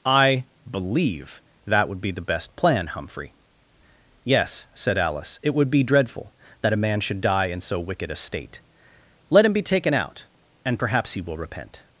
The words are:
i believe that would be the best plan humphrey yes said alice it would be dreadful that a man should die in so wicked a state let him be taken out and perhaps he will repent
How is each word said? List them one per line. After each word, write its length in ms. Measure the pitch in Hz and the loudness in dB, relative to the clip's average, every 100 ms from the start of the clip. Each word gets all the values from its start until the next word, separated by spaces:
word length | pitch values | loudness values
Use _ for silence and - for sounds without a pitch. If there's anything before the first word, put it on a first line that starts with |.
i 400 | 131 135 135 131 127 _ - | 6 6 6 4 -2 _ -8
believe 720 | 98 92 131 156 78 71 - _ _ | -6 0 0 0 -2 -10 -20 _ _
that 220 | - 104 82 | 2 2 2
would 140 | 95 | -2
be 100 | 101 | -6
the 100 | 90 | -6
best 340 | 85 82 - | -4 -4 -6
plan 320 | - 170 117 80 | 0 2 2 -2
humphrey 460 | - 71 - 73 _ _ _ _ _ _ _ _ _ | -10 -12 -14 -14 _ _ _ _ _ _ _ _ _
yes 440 | 120 127 87 - - | 0 2 2 -6 -8
said 240 | - - 95 | -4 0 2
alice 420 | 85 73 - - | 0 -2 -8 -4
it 100 | 147 | -2
would 160 | 143 139 | 0 2
be 140 | 139 | 2
dreadful 500 | 123 139 123 - - _ - - | 4 4 2 -6 -14 _ -20 -2
that 120 | 110 | 0
a 40 | 107 | 2
man 220 | 107 104 | 0 0
should 200 | - 101 | -2 -2
die 240 | 101 95 95 | 0 2 0
in 140 | 90 | -2
so 180 | - 92 | -4 -4
wicked 320 | 87 92 78 | -4 -6 -6
a 40 | |
state 460 | 78 - 82 58 - _ _ - - _ _ _ | -4 -2 -4 -10 -18 _ _ -20 -20 _ _ _
let 160 | 180 | 4
him 80 | 220 | 6
be 80 | 208 | 2
taken 320 | - 190 170 | 0 0 2
out 320 | 139 82 - - _ _ _ | 0 -2 -10 -20 _ _ _
and 140 | 127 123 | -4 -2
perhaps 340 | 117 123 - | 0 0 -2
he 80 | 101 | -6
will 160 | 87 80 | -6 -8
repent 460 | 80 - 62 - - _ | -8 -10 -14 -20 -20 _